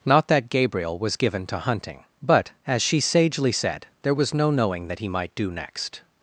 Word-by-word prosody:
Not 150 +3 +6
that 140 -7 +3
Gabriel 95 -11 0
was 105 -2 -1
given 95 -3 -1
to - - -5
hunting, - - -5 0.2
but, - - +4
as - - 0
she 160 - +3
sagely 150 -3 +3
said, - - -2 0.2
"there 140 - +2
was 145 -1 0
no 150 0 +2
knowing 95 -11 0
that 90 +2 -7
he 110 - -5
might 90 -2 -5
do 100 -5 -3
next." 85 -1 -7
120 Hz, 200 wpm, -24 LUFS, 95-145 Hz, 0.2 s, Not